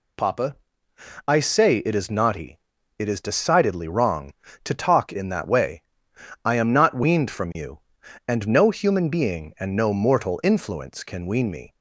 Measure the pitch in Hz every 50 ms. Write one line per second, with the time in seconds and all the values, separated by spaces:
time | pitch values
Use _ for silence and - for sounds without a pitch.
0 | _ _ _ - 107 98 - - 123 143 143 _ _ _ _ _ _ _ _ _
1 | - - - - _ - 147 156 139 - - - 220 202 131 101 - 110 107 104
2 | 92 - 107 104 113 113 101 85 78 65 71 _ _ _ _ _ _ _ _ -
3 | 107 101 104 95 - 104 - - - - 160 180 151 107 87 85 85 80 85 110
4 | 123 110 85 76 69 71 - _ _ - - _ _ - 139 - - 180 175 143
5 | - - 165 98 95 95 92 85 - - 113 127 98 67 82 - _ _ _ _
6 | _ _ _ - - - - _ _ 117 120 120 113 117 120 143 160 - - 127
7 | 123 160 175 165 139 107 - - 95 87 82 82 76 64 69 - _ _ _ _
8 | _ - - - _ - 120 117 101 107 113 143 196 226 196 - - 202 196 190
9 | 175 151 135 170 143 101 87 80 78 76 - - 95 95 95 104 113 107 101 98
10 | 104 123 135 123 - 95 90 - - 196 214 202 - - 95 76 65 67 - -
11 | - - - 90 87 90 104 127 123 104 82 65 62 64 _ _